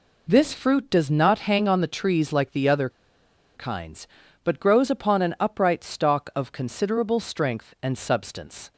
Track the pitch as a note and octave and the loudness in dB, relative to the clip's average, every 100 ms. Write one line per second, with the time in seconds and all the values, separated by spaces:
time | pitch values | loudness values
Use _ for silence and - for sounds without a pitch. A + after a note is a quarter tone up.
0 | _ _ - A3+ D4+ - B3+ C4+ C4+ F3+ | _ _ 4 4 4 -2 0 0 2 0
1 | C#3+ D3+ E3+ A3 - G3+ G#3 F#3 D#3+ - | 2 2 4 2 0 0 2 0 0 -2
2 | G3 E3+ D3+ D3 C3+ C#3+ C3+ C#3+ C3 _ | 0 0 0 0 -2 0 0 2 -2 _
3 | _ _ _ _ _ - - F#2+ E2 D#2 | _ _ _ _ _ -14 -8 -8 -10 -16
4 | - _ - _ - D3+ G3 A3+ C4+ C4+ | -20 _ -20 _ -4 0 4 4 2 0
5 | G#3 G3 F3 - G#3 - F#3 E3+ - - | 0 2 0 -2 -4 0 0 0 -6 -2
6 | D3+ C#3+ - - C3 - B2 - G3+ A3+ | 0 0 -2 -6 -6 -6 -8 -4 -2 -2
7 | G#3+ A#3 - - C#3+ A2+ - _ C3 B2+ | -2 -2 -4 -4 -2 -2 -10 _ -6 -6
8 | - A#2+ - - D#2+ - - | -2 -2 -2 -14 -14 -18 -20